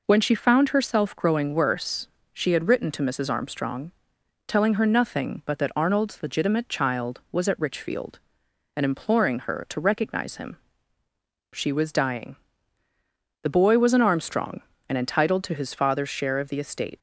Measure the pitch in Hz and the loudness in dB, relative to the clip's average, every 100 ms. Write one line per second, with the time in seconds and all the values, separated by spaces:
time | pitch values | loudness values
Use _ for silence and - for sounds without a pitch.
0 | - 269 - 233 - 247 285 277 - 220 | 6 4 4 2 4 4 4 2 2 0
1 | 202 - 170 156 143 151 139 - - - | 0 0 2 2 0 2 2 0 -4 -8
2 | - _ _ - 180 165 170 247 160 - | -10 _ _ -4 0 2 4 2 2 -2
3 | 135 131 139 117 131 - 117 120 160 _ | -4 -2 -2 -2 -4 -6 -6 -6 -10 _
4 | _ _ _ _ - 208 214 208 220 226 | _ _ _ _ -2 2 2 2 2 2
5 | 240 - 135 - - 147 139 - 170 202 | 2 -2 -4 -8 -6 -4 -2 0 0 0
6 | 214 - 147 - 190 220 240 - 135 127 | -2 -6 -6 -2 0 0 -4 -2 0 0
7 | 120 127 _ 175 180 - 147 - - - | -4 -8 _ -2 -2 -2 -4 -4 -8 -6
8 | - - _ _ _ _ _ - 139 135 | -8 -14 _ _ _ _ _ -2 -2 -2
9 | - 226 175 123 - 80 - - 175 214 | 0 2 2 -2 -4 -6 -6 -2 -2 -2
10 | 226 - - - - - _ _ _ _ | -4 -6 -8 -10 -12 -14 _ _ _ _
11 | _ _ _ _ _ - 147 143 156 - | _ _ _ _ _ -6 -2 -2 0 0
12 | 131 123 - - _ _ _ _ _ _ | 0 -4 -10 -18 _ _ _ _ _ _
13 | _ _ _ _ - 180 196 233 240 247 | _ _ _ _ 0 4 4 6 4 4
14 | 220 170 - - - - _ _ _ 131 | 4 2 -2 -6 -6 -10 _ _ _ -4
15 | 123 - 156 190 - 147 135 - 139 135 | 0 2 2 0 -2 -6 -6 -2 0 0
16 | 143 - 135 135 139 143 143 - 98 - | -4 -4 -2 -2 -4 -6 -8 -8 -8 -6